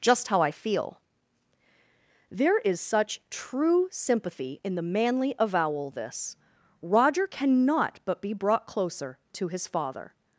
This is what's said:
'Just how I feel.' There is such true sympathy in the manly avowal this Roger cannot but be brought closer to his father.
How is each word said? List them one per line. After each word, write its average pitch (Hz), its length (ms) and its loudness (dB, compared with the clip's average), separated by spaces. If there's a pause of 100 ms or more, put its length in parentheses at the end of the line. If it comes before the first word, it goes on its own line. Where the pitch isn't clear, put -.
'Just 240 260 2
how 190 140 2
I 147 100 2
feel.' - 480 -4 (1300)
There 294 300 2
is 180 220 0
such - 500 -2
true 339 600 0
sympathy 170 720 -4
in 190 120 -2
the 170 80 -2
manly 240 560 0
avowal 156 520 0
this - 460 -10 (440)
Roger 262 440 4
cannot 269 800 2
but 185 160 -2
be 202 120 -4
brought 208 340 0
closer 160 500 -4 (160)
to 190 140 -4
his 180 200 -6
father. 135 460 -6 (260)